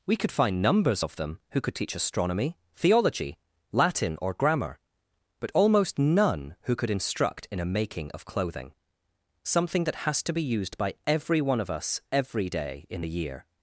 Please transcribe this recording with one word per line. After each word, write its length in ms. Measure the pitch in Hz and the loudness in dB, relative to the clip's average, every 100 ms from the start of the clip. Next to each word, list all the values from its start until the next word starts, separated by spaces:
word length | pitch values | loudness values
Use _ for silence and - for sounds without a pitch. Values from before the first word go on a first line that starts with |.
We 100 | - | 0
could 160 | 220 - | 0 2
find 300 | - 117 92 | 2 2 4
numbers 420 | 104 202 160 98 | 4 4 4 2
of 160 | 76 - | -2 -4
them 220 | 76 78 _ | -6 -6 _
who 100 | 139 | -2
could 140 | - | -2
teach 200 | - - | -4 -6
astronomy, 600 | 85 - - 90 90 139 - _ | -4 -4 0 0 0 -2 -6 _
theology, 640 | _ 170 226 196 - 71 - _ _ _ | _ 4 6 4 -2 -8 -8 _ _ _
Latin 440 | 110 170 - 92 80 | 2 2 2 -2 -2
or 120 | 95 | -4
grammar, 460 | 90 143 156 82 69 _ _ _ _ _ _ | 0 0 2 -2 -8 _ _ _ _ _ _
but 100 | - | -2
almost 460 | - 214 214 190 - | 4 6 4 2 2
none 560 | 143 175 202 80 69 - | 4 4 2 0 -6 -8
who 120 | - | -4
could 160 | 120 110 | -2 0
instruct 560 | 98 - - 127 - - | -2 -4 -2 -2 -2 -8
in 80 | 92 | -4
a 60 | |
making 460 | 87 98 107 - 73 | -2 0 -2 -4 -8
of 120 | - | -10
clothing, 480 | - 104 90 67 65 _ _ _ _ _ _ _ | -6 -4 -2 -4 -12 _ _ _ _ _ _ _
something 420 | - 175 175 180 | -2 0 0 0
that 220 | 165 - - | -2 -2 -4
has 160 | 143 | -2
to 100 | - | -2
be 100 | 165 | -2
used 340 | 147 110 95 - | 0 -2 -2 -4
by 180 | 101 - - | -4 -2 -2
every 340 | 151 - 160 | -2 2 0
one 200 | 139 123 | 2 0
of 80 | 90 | 0
us 320 | 78 - - _ | -4 -4 -8 _
every 380 | 139 131 117 92 | -2 0 -2 -2
day 360 | 85 73 69 - | -2 -4 -8 -10
in 140 | 90 | -6
the 80 | 82 | -4
year. 380 | 85 76 65 _ _ | -2 -4 -6 _ _